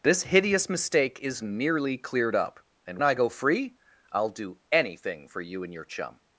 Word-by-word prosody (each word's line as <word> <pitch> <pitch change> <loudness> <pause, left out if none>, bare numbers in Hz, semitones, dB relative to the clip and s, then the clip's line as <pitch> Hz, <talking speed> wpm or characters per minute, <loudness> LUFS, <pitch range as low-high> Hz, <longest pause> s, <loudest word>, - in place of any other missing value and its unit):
This 180 0 +5
hideous 190 0 +5
mistake 150 -8 +1
is 130 -4 -5
nearly 135 +6 0
cleared 125 -2 -1
up, - - -1 0.3
and 90 0 -10
I 140 -2 +5
go 120 -1 +3
free 195 - 0 0.4
I'll 105 +2 0
do 100 -3 -11
anything - - +1
for - - -8
you 90 +2 -9
and 90 -1 -11
your 80 -2 -12
chum. - - -9
130 Hz, 180 wpm, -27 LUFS, 105-165 Hz, 0.4 s, This